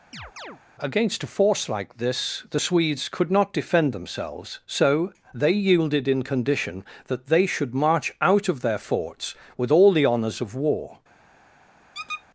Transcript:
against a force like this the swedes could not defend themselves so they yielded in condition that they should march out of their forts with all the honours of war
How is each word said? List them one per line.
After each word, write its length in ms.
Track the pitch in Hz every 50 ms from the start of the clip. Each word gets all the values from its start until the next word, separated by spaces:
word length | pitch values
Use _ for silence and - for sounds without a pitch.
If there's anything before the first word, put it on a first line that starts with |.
| _ _ - 151 - - _ - - 370 208 - _ _ _ -
against 440 | 143 139 131 202 233 214 - - -
a 40 |
force 440 | - - - 196 208 190 - - -
like 260 | 113 101 95 _ -
this 460 | - 120 123 123 - - - - - - -
the 100 | -
swedes 500 | 147 - - 175 170 165 156 147 - -
could 220 | - - - 180 156
not 240 | 190 202 196 - -
defend 400 | 160 - - - 170 156 139 113
themselves 680 | 92 87 - - - 87 78 73 85 101 - - - _
so 480 | - - - 160 139 143 156 170 202 - _ _ - -
they 160 | 120 139 160
yielded 560 | 202 208 196 190 180 170 160 151 147 147 123
in 160 | 135 131 135
condition 640 | 127 - 139 127 117 135 143 - - - 90 92 - - - - -
that 200 | - 131 123 _
they 180 | 139 156 175 196
should 300 | 180 - - 151 123 117
march 380 | 135 147 156 165 151 - - - _
out 260 | 151 165 196 208 202
of 140 | - 156 123
their 180 | - 120 107 101
forts 560 | - - 127 98 82 82 - _ - - - - - - -
with 160 | - 123 117
all 180 | 147 170 196 202
the 160 | 185 156 143
honours 340 | 127 120 117 110 110 107 -
of 140 | 127 101 107
war 440 | 127 143 156 123 90 71 - - - _ _ _ _ _ _ _ _ _ _ _ _ _ _ _ _ _ _ _ 1077 1077 - 1077 1077 - -